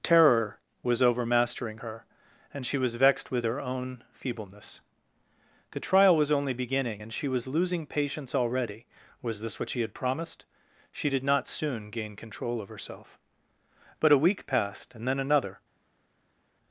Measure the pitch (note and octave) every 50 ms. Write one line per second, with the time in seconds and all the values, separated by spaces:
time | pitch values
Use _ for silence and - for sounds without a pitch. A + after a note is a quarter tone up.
0 | - - E3+ E3 E3 C#3+ B2 A2+ A2 G#2 - _ _ _ _ _ - B2 A#2+ A2+
1 | B2+ B2 A#2 A#2+ A#2+ A#2 A#2+ A#2+ A#2+ A#2+ - - B2 A2 A2 A2+ - A2+ A2 A2+
2 | - _ _ _ _ _ _ _ _ _ - C#3+ B2+ - - C3+ C3 B2 A2+ A#2
3 | C3+ C#3 C3+ - - - C3 B2 A#2 A2+ A#2+ C#3+ C#3+ B2+ C3 B2+ B2+ B2+ B2+ A#2
4 | - _ _ - - C3+ A#2 A2+ G#2 F#2+ G2 G#2 - - - - _ _ _ _
5 | _ _ _ _ _ _ _ _ _ _ _ _ _ _ - - - - - F#3+
6 | G3 G3 E3+ D#3 D3+ C#3 D3+ C#3+ C#3+ C#3 B2 A#2+ B2+ A#2 C3 C3+ C3+ A#2+ G#2+ G2+
7 | A2 A2 - - - C#3 C3 B2 A2+ C3 C3+ E3 F#3 F3 F3+ E3+ D#3 _ - D3+
8 | D3 C#3 - D#3 C#3 B2+ - C3+ B2 A#2 B2+ C3 B2 G#2+ G2+ A2+ _ _ _ -
9 | - - _ _ - A#2 A2 G2+ A2 A2+ - - A#2+ - - B2 A2+ G#2+ _ -
10 | C3 B2+ C3 D3+ E3 - - - - _ _ _ _ _ _ _ _ _ _ -
11 | - C#3+ C3+ C3 B2 C#3+ C#3+ C3+ - - - - D#3 D3+ C3 A2 G#2 G#2+ G#2 A#2
12 | G#2+ G#2+ G#2 - - A2 - - C3+ A#2+ A#2+ A#2 G2+ G2+ A2 G2 - - G#2 F#2+
13 | - - - _ _ _ _ _ _ _ _ _ _ _ _ _ _ - - _
14 | - D#3 D3 C3+ C#3+ F3+ G#3 - - - - A#2+ G2+ G2+ F#2+ - - _ - A2+
15 | A2+ B2+ C3+ C#3 C3+ C#3 D3 C#3+ A2+ F#2+ F#2+ - _ _ _ _ _ _ _ _
16 | _ _ _ _ _ _ _ _ _ _ _ _ _ _